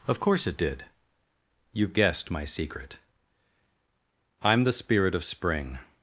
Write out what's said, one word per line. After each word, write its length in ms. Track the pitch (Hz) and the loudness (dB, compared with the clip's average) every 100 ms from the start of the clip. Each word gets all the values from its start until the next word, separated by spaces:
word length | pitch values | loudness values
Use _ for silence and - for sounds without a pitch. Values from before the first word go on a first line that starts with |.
| - | -2
"Of 120 | 120 | 0
course 280 | 202 190 - | 0 0 -2
it 100 | - | -2
did. 280 | 78 65 - _ _ _ _ _ _ _ _ | -2 -4 -14 _ _ _ _ _ _ _ _
You've 200 | 110 101 | -2 0
guessed 380 | 90 98 82 - | 4 2 2 -6
my 140 | 80 | -6
secret. 520 | 76 - 78 - - - _ _ _ _ _ _ _ _ _ _ _ _ _ _ | -6 -6 -6 -8 -14 -18 _ _ _ _ _ _ _ _ _ _ _ _ _ _
I'm 220 | 104 117 | 2 4
the 100 | 127 | 4
Spirit 400 | - - 107 95 | 0 2 2 4
of 120 | 87 | 0
Spring. 540 | - - 90 78 65 65 - _ | -4 -4 -2 -2 -4 -12 -16 _